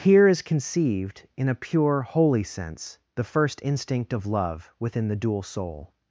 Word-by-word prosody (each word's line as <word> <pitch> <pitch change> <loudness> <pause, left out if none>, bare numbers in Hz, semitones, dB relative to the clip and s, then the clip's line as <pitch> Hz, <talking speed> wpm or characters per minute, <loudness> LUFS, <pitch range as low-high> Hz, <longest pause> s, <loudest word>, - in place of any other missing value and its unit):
Here 195 +1 +9
is 180 -3 +5
conceived, 130 - -2
in 130 - 0
a 130 - +2
pure, 145 +2 +1
holy 140 -1 +3
sense, 85 -5 -10 0.2
the 120 - -3
first 150 +4 0
instinct 130 -3 -3
of 105 -5 -3
love 90 -5 -3
within 115 -1 -2
the 105 - -1
dual 105 -1 -2
soul. 85 -6 -9
120 Hz, 165 wpm, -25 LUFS, 100-145 Hz, 0.2 s, Here